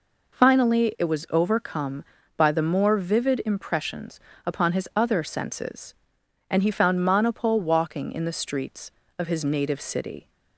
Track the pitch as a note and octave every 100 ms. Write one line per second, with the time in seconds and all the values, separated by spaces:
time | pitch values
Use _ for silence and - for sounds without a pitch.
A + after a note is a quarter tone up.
0 | _ _ _ - B3+ C4 A#3+ A#3 A#3 -
1 | E3+ D#3 - E3 F3+ A3+ - D#3 C#3 C#3
2 | - _ _ - D3+ D#3 D#3 F3+ G#3 G#3+
3 | F3+ G#3+ B3+ B3+ A3 G3+ - D#3+ - D3+
4 | - - - - - - E3+ F3+ - -
5 | A#3 F#3+ D3+ - C#3 - - - - _
6 | _ _ _ _ _ F#3+ G3+ - F#3 F3+
7 | F3+ G3 A#3 - A3+ A3 D#3+ D#3+ D#3+ D3
8 | C#3 - E3 E3+ - C#3+ C3 - - _
9 | _ - E3+ D#3+ D3 D3 C#3+ C#3 - C3+
10 | - C#2+ _ _ _